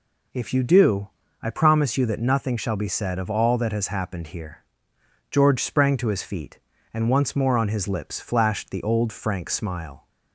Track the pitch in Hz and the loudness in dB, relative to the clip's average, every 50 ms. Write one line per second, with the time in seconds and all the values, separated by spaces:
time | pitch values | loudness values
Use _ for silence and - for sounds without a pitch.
0 | _ _ _ _ _ _ _ 127 117 - - 131 127 120 165 196 185 127 101 98 | _ _ _ _ _ _ _ -8 -6 -2 -2 -2 2 6 6 6 8 6 4 0
1 | 101 - _ _ _ _ _ _ - 113 - - 165 156 156 151 147 131 - - | -4 -8 _ _ _ _ _ _ -8 -6 -2 4 4 4 6 4 2 0 0 0
2 | 127 110 104 - 113 127 135 139 - 131 123 110 - 127 110 98 104 95 - - | 0 0 0 -2 0 0 0 0 0 -2 -4 -2 -2 -2 -2 -2 -2 -4 -2 -4
3 | 104 95 90 90 92 92 101 107 113 120 123 117 117 113 107 104 95 - 107 98 | -2 -2 -2 -4 -4 -2 0 2 2 2 2 0 0 -2 -2 -4 -4 -4 -4 -4
4 | 92 - - 85 82 73 - 85 80 76 73 - _ _ _ _ _ _ _ _ | -4 -4 -6 -8 -8 -8 -8 -10 -10 -10 -14 -18 _ _ _ _ _ _ _ _
5 | _ _ _ _ _ _ - 139 139 143 135 120 - - _ 147 139 139 143 120 | _ _ _ _ _ _ 2 4 4 4 4 2 -2 -2 _ 2 2 2 2 0
6 | 123 113 101 95 - - 101 87 73 - - _ _ _ _ _ _ _ - 113 | 0 -2 -2 -2 -4 -6 -6 -6 -6 -8 -14 _ _ _ _ _ _ _ -4 -2
7 | 113 117 127 139 139 - - 143 135 131 127 117 110 104 107 104 92 98 95 85 | 0 2 2 2 0 0 0 0 0 2 2 0 0 0 -2 -2 -2 -2 -4 -4
8 | 73 _ - - - - 123 117 110 107 101 - - _ - 92 - 107 117 113 | -6 _ -12 -14 -8 -2 0 2 2 2 0 -2 -6 _ -8 -4 -2 0 0 0
9 | 120 113 - - - 110 101 92 85 - - - 107 101 90 87 80 73 67 - | 0 -2 -4 -6 -4 -4 -4 -4 -4 -6 -6 -4 -4 -4 -4 -4 -6 -8 -12 -16
10 | _ _ _ _ _ _ | _ _ _ _ _ _